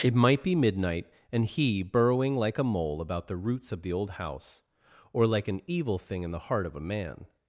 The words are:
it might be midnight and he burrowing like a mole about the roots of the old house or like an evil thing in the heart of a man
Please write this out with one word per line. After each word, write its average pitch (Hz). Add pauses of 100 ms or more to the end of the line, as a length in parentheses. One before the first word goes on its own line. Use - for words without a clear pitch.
it 123
might 123
be 180
midnight 95 (200)
and 117
he 107
burrowing 123
like 110
a 143
mole 82
about 85
the 92
roots 120
of 85
the 90
old 101
house 78 (500)
or 117
like 107
an 95
evil 143
thing 92
in 85
the 82
heart 101
of 78
a 73
man 90 (220)